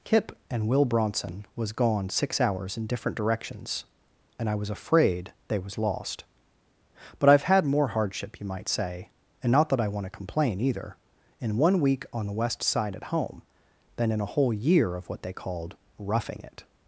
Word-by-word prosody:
Kip 220 -1 +2
and 115 -5 -2
Will 140 +5 +5
Bronson 105 -5 -1
was 110 -3 -3
gone 110 -5 +1
six - - 0
hours 95 +1 0
in 110 -1 -4
different 120 -1 -3
directions; 115 +1 -2 0.5
and 115 -2 -1
I 105 - 0
was 105 0 -3
afraid 95 - +2 0.2
they 105 - 0
was 100 +1 -9
lost. 110 -3 -2 1.0
But 140 - +6
I've 140 0 +10
had 190 -1 +5
more 145 -1 +3
hardship, 110 -3 -3
you 100 - -6
might 95 -1 -6
say, 90 -3 -2 0.3
and 120 - +2
not 155 +4 +6
that 135 -4 +2
I 105 - +1
want 100 -1 -4
to 95 - -11
complain 105 +1 -1
either, 130 -1 -2 0.4
in 110 -3 -2
one 170 +6 +5
week 135 -2 +2
on 110 -3 -3
the 100 +2 -5
West 120 0 -1
Side 105 -3 +1
at - - -7
home, - - -3 0.5
than 115 -1 +1
in 110 -1 0
a 100 - -3
whole 135 -5 +2
year 115 - +3
of 90 0 -9
what - - -8
they 90 - -6
called 85 -3 -7 0.2
roughing 105 +3 -2
it. - - -17
110 Hz, 190 wpm, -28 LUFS, 100-130 Hz, 1.0 s, I've